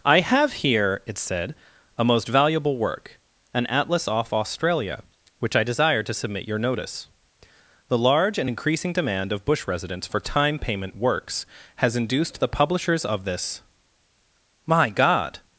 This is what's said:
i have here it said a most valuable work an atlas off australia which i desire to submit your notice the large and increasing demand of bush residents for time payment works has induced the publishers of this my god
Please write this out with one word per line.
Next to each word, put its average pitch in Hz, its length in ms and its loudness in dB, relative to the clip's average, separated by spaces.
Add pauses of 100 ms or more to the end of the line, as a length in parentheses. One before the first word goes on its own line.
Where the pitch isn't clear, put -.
i 151 180 6
have 262 320 2
here 104 520 0
it 104 120 -8
said 95 360 -4 (440)
a 120 60 0
most 117 240 2
valuable 143 500 2
work - 420 -6 (340)
an 120 140 0
atlas 147 400 -2
off 113 260 -2
australia 113 720 -2 (360)
which - 160 -4
i 113 80 6
desire 123 400 0
to 110 100 -6
submit 98 340 -6
your 107 100 -2
notice 120 500 -4 (800)
the 127 100 2
large 151 420 4
and 131 100 -2
increasing 156 440 -2
demand 98 400 -2
of 104 120 -4
bush - 220 0
residents 90 400 -4
for 104 140 -2
time 147 380 0
payment 98 380 -4
works - 480 -2 (320)
has 120 200 0
induced 123 440 -2
the 127 80 2
publishers 165 560 0
of 104 200 -2
this - 380 -6 (1040)
my 156 240 4
god 123 500 2 (180)